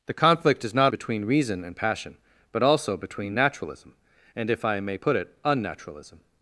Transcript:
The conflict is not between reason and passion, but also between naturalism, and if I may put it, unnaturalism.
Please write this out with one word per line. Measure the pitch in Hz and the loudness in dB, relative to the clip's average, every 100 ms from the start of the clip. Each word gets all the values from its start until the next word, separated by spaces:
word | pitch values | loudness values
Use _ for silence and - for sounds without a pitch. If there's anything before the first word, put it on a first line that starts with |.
The | - | -10
conflict | - 160 165 156 127 | 2 4 6 4 2
is | 110 | 0
not | 127 135 | 4 4
between | 107 - 110 | 2 -4 -4
reason | 104 147 123 90 | 0 0 0 -4
and | 87 | -8
passion, | 90 110 101 - - _ _ _ | -4 -2 -2 -8 -18 _ _ _
but | 113 | 2
also | 131 151 - 98 | 4 4 0 -6
between | - - 101 | -8 -8 -4
naturalism, | 104 139 - 80 65 - _ _ _ _ | 0 0 0 -10 -12 -18 _ _ _ _
and | - 113 | -6 -2
if | 117 | 0
I | 113 101 | 0 -2
may | 98 | -4
put | 95 156 | -2 0
it, | 117 87 _ | 0 -4 _
unnaturalism. | 147 139 95 78 - 73 73 80 _ _ | -2 0 -2 -8 -14 -16 -18 -20 _ _